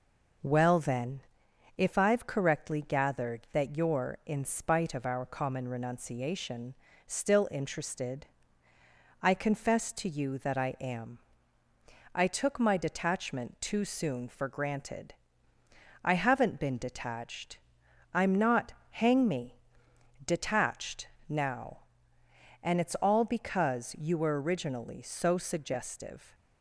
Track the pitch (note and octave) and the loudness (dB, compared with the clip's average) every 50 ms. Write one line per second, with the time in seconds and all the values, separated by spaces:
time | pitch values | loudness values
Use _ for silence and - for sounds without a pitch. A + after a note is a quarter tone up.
0 | _ _ _ _ _ _ _ _ - C#3 D3 D#3 D#3+ E3+ F3 E3+ D3 D3 B2+ B2 | _ _ _ _ _ _ _ _ -2 2 4 6 8 8 6 6 4 2 0 0
1 | A#2+ B2 C3+ C3 - - _ _ _ _ _ _ _ - - - F#3+ F3+ - G3+ | -2 -4 -8 -10 -14 -20 _ _ _ _ _ _ _ -18 -2 0 0 2 4 4
2 | F#3+ G#3 A#3+ B3 - - - A3 F#3 E3+ D3+ - - - D#3 D3+ D3 - D3 C#3 | 4 4 4 2 0 -4 -2 2 4 4 2 2 0 -4 -4 -4 -2 0 2 2
3 | C3+ C#3 C3 - B2 A#2+ A#2 A2+ - _ - D#3 C#3+ - D3 D3+ E3+ E3 D#3 C3 | 2 2 0 -2 -4 -4 -6 -8 -12 _ 0 0 0 0 0 0 0 2 2 0
4 | B2+ C3 - _ _ - D3+ C#3 C3+ - - - - - D#3+ E3 E3 D#3+ - B2+ | -2 -4 -6 _ _ -6 -4 -4 -4 -4 -6 -6 0 2 2 2 2 -2 -4 -4
5 | - B2+ B2 B2+ B2+ - - - D3+ C3+ C3 C3 B2+ B2 B2+ B2 B2 B2 B2 B2 | -4 -4 -4 -4 -6 -8 -6 -4 -4 -2 -2 -4 -6 -6 -6 -4 -4 -6 -6 -8
6 | - - B2 A#2+ B2+ D3 F#3+ - - - B2 A#2+ A#2+ B2+ C3 _ _ _ - _ | -10 -10 -8 -6 -4 -4 -4 -6 -6 -8 -8 -8 -8 -12 -12 _ _ _ -20 _
7 | _ - - - - - G3+ G#3 G3+ - - C#3+ C#3 - - D#3+ D3 - - - | _ -8 -8 -4 2 4 4 4 4 2 -4 -6 -6 -4 -6 -8 -8 -8 -8 -6
8 | C3 B2 C3 D3 - _ _ _ _ _ _ _ _ _ _ _ _ _ _ _ | -6 -6 -6 -10 -12 _ _ _ _ _ _ _ _ _ _ _ _ _ _ _
9 | _ _ _ _ - F#3 F#3 - - A3 G#3+ - - A#3 A3+ A3+ - - - - | _ _ _ _ 2 2 2 4 2 2 2 2 4 2 2 2 2 -4 -8 -6
10 | - G3 D3 D3 C#3+ C3+ C3+ C3 - C#3+ C3+ C3 C3 C3 - - C3+ B2+ B2 A2+ | -6 -6 -4 -2 -4 -2 -4 -4 -2 -2 0 0 0 -2 -4 -6 -8 -6 -6 -8
11 | A2+ A#2 B2 B2 _ _ _ _ _ _ _ _ _ _ _ _ _ - - - | -8 -12 -16 -18 _ _ _ _ _ _ _ _ _ _ _ _ _ -20 -20 -20
12 | - - - F3+ F3+ F#3 - - - C#4 - - A#3 G#3+ G3 F3 - D#3 - - | -20 -8 0 2 2 2 2 0 0 0 2 2 4 4 4 2 0 -4 -4 -2
13 | - E3+ F#3 - - - - C3 A#2+ - - _ - - - G#3 G3+ - - - | 0 0 0 0 -4 -8 -6 -6 -8 -8 -10 _ -6 -4 -2 -2 -2 -4 -6 -4
14 | - D3+ C3 B2 B2 A#2+ - - C#3 B2+ - - D3 C#3+ C#3+ C#3 - - - F#2+ | -4 -2 -2 -4 -6 -10 -6 -6 -6 -6 -4 -4 -4 -4 -4 -6 -6 -8 -10 -10
15 | - - - _ _ _ _ _ _ _ _ _ _ _ - - - - - - | -12 -16 -20 _ _ _ _ _ _ _ _ _ _ _ -20 -20 -20 -20 -20 -4
16 | - E3+ F3+ F3 F3 A#3+ C4+ C4 C4 F#3 C3+ - D3+ C#3 C3 A#2 - B2 _ - | 0 0 0 2 4 4 4 4 4 0 2 -2 -4 -4 -2 -4 -6 -8 _ -6
17 | - B2 A#2 A#2 A#2 - - - - _ - - _ _ _ _ _ _ _ _ | -8 -6 -6 -6 -8 -10 -12 -16 -14 _ -18 -20 _ _ _ _ _ _ _ _
18 | - _ - F3 F#3+ G3 F#3+ G3 A3 A#3 A#3+ A3+ - - - - - _ - - | -20 _ 0 2 4 4 4 4 4 4 4 4 2 -2 -18 -20 -20 _ -4 2
19 | A3 A#3 B3+ C4 C4 G#3+ D3 B2 A#2+ B2 - _ _ _ _ - _ _ _ - | 4 6 6 6 4 4 2 0 -4 -8 -16 _ _ _ _ -20 _ _ _ -20
20 | - _ _ - C#3 - E3+ - - - G#3+ G#3+ E3+ A#2+ - - - - - - | -20 _ _ -14 0 0 0 0 0 0 2 2 2 2 -2 -6 -10 -10 -10 -12
21 | - - - _ - - D3 D3+ C#3+ C3+ B2 A#2 A2+ - - - - _ _ _ | -16 -18 -20 _ -10 -4 -2 0 0 0 -2 -6 -10 -14 -14 -18 -20 _ _ _
22 | _ _ _ _ _ _ _ - - - - _ - E3+ F3 F3 E3 - - - | _ _ _ _ _ _ _ -20 -20 -20 -20 _ 0 2 2 2 2 0 0 2
23 | - G3 G#3 A3 A#3 A3 A#3+ A3 - - - G3 E3 C#3 B2+ A#2+ A#2+ - - - | 4 4 6 4 4 2 0 -4 -2 -2 0 2 2 2 2 -2 -4 -8 -10 -6
24 | D3+ D#3 F3 D#3 D#3+ D#3 D3 C#3+ C3+ E3 F3+ E3+ - D3+ B2+ A#2+ A#2 - - - | 0 0 2 2 2 2 2 0 0 0 -2 0 -2 -4 -4 -4 -6 -8 -12 -12
25 | B2 - - - - F3 F3+ F#3 - - - E3 C#3 - C3 B2 - - - - | -12 -12 -6 0 2 2 2 2 0 -4 -6 -6 -4 -4 -4 -4 -4 -8 -12 -12
26 | - - - - - - - _ _ _ _ _ | -12 -12 -12 -14 -18 -20 -20 _ _ _ _ _